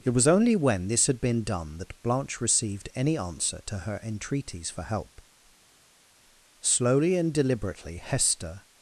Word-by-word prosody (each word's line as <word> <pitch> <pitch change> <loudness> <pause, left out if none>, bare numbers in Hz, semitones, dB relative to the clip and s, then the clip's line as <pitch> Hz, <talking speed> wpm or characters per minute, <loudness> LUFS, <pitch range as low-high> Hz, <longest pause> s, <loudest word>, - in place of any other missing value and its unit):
It 125 -1 0
was 125 +3 +5
only 220 +8 +6
when 120 - +1
this 115 0 +5
had 130 -5 -1
been 120 -2 0
done 85 -8 -6
that 95 - -14
Blanche 125 +4 -3
received 110 -4 +2
any 150 +5 0
answer 85 - -3
to 105 - -7
her 100 +2 -8
entreaties 110 -4 -7
for - - -10
help. - - -8 1.4
Slowly 140 +9 +4
and 165 -3 0
deliberately 110 - -2
Hester 95 +2 0
115 Hz, 150 wpm, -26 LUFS, 100-140 Hz, 1.4 s, only